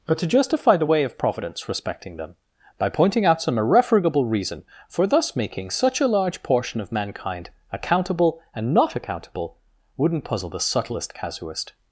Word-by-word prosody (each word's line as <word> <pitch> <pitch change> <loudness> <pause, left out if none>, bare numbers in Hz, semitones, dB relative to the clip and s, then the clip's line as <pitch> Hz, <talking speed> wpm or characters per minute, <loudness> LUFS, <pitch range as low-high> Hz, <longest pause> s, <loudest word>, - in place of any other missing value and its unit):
But 160 0 +1
to 175 - -1
justify 265 - +4
the 160 - +1
way 155 -1 +3
of 125 - -6
providence - - -3
respecting - - -6
them, - - -11 0.4
by - - 0
pointing 195 +6 +3
out 165 -1 +5
some 125 -7 0
irrefragable 170 - +4
reason 110 -4 -3 0.2
for 180 - +1
thus 305 - +2
making 95 -5 -5
such 260 - +1
a 275 - +4
large 195 -5 0
portion 125 -3 0
of 105 - -10
mankind 100 -4 -5 0.2
accountable 175 -2 +1
and 115 +1 -3
not - - +4
accountable, 85 - -7 0.4
wouldn't 160 +1 0
puzzle 90 -6 -4
the - - -8
subtlest - - -2
casuist. 80 - -7
160 Hz, 165 wpm, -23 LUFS, -, 0.4 s, out